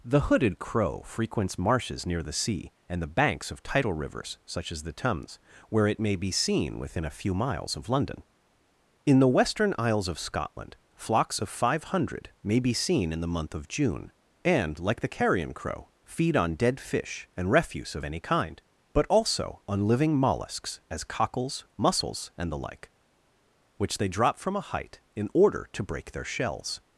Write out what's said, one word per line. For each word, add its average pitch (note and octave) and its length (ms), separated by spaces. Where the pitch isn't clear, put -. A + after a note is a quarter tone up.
The C#3 280
hooded C#3+ 260
crow D2+ 480
frequents A2 540
marshes A2 480
near E2+ 160
the D2+ 100
sea, - 380
and F2 140
the D#2 100
banks C3 380
of - 100
tidal C3 320
rivers, C#2 540
such - 240
as D#2+ 100
the D#2+ 100
Thames, - 460
where G#2+ 160
it G#2 140
may G#2 160
be F#2 160
seen F2 480
within D2 260
a D2+ 100
few F#2+ 200
miles G2+ 420
of D2 100
London. B2+ 360
In C3+ 140
the C3 80
western G3+ 500
isles G#2+ 300
of E2+ 100
Scotland - 580
flocks - 440
of G#2 100
five C3+ 360
hundred - 460
may A2 160
be B2 140
seen G2+ 400
in E2 80
the E2+ 60
month E2+ 260
of D2 140
June, D#2 440
and, F2+ 360
like F#2+ 220
the - 60
carrion G2+ 460
crow, - 360
feed E3 320
on E2+ 200
dead B2 240
fish - 480
and F2+ 140
refuse C3+ 420
of D2+ 140
any D#2 160
kind, G2+ 420
but D3 160
also - 580
on G2+ 200
living D3 280
mollusks - 640
as E2 120
cockles, - 600
mussels, - 640
and E2+ 140
the D2 60
like, - 340
which G2+ 200
they G2+ 120
drop A2 280
from F#3+ 200
a F#3+ 100
height, - 320
in G#2 180
order F3 380
to - 120
break D2 280
their - 140
shells. - 560